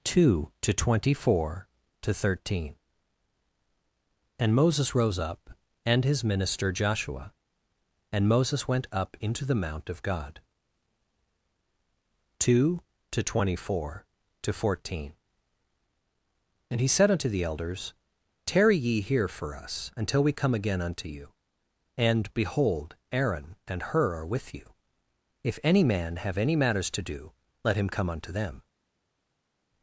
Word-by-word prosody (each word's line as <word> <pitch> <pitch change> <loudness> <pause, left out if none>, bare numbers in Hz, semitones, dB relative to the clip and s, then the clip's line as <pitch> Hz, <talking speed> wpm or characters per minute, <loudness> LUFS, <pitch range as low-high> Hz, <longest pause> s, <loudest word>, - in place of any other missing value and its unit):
Two 110 - +4
to - - +3
twenty 120 +5 +2
four 85 +2 -1 0.3
to - - -1
thirteen 95 -5 -2 1.6
And 110 -2 +2
Moses 145 0 +4
rose 110 -7 +2
up, 80 0 -7 0.3
and 120 +2 +4
his 140 -1 +2
minister 95 -2 +1
Joshua: 100 -9 -2 0.8
and 100 -1 +2
Moses 125 +4 +3
went 130 0 0
up 95 -1 -3
into 115 +6 -3
the 140 0 +1
mount 85 -5 -4
of 90 -1 -7
God. 80 -5 -5 2.0
Two 140 +8 +4 0.3
to - - 0
twenty 95 +1 -1
four 75 -6 -6 0.4
to - - -2
fourteen 75 -1 -4 1.6
And 120 - -2
he 130 - +3
said 195 +9 +7
unto 150 -9 +2
the 95 -5 -1
elders, 85 +3 -5 0.5
Tarry 210 +3 +6
ye 120 - +1
here 105 -2 0
for 75 -1 -8
us, - - -6
until 130 +6 +2
we 150 0 +3
come 140 -3 +1
again 100 -4 -1
unto 85 0 -6
you: 70 -1 -13 0.6
and, 115 -3 +2
behold, 105 - 0 0.2
Aaron 100 - -1
and 90 -1 -6
Hur 150 - +1
are 80 -1 -9
with - - -5
you: - - -15 0.7
if - - -2
any 180 +5 +6
man 85 -7 0
have 95 +1 -5
any 150 +10 +2
matters 120 - +2
to - - -3
do, - - -10 0.3
let 110 -1 +2
him 100 -2 0
come 90 0 -2
unto 80 -2 -8
them. 105 -4 -5
105 Hz, 135 wpm, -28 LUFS, 85-130 Hz, 2.0 s, said